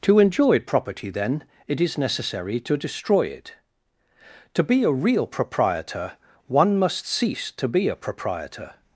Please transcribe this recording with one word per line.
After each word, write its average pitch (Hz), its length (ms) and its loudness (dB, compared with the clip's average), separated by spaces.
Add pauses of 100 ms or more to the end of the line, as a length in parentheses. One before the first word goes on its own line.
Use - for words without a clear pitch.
To 208 160 6
enjoy 202 420 6
property, - 520 -4
then, 110 320 -2 (240)
it 139 120 -2
is 165 180 0
necessary 113 640 -4
to 147 140 0
destroy 151 520 0
it; - 260 -14 (1000)
to 170 80 2
be 247 200 2
a 170 80 2
real 147 360 0
proprietor, 95 880 -2 (340)
one 185 320 2
must - 260 -2
cease - 460 -4
to - 160 -4
be 175 200 0
a 98 80 -2
proprietor. - 800 -8 (220)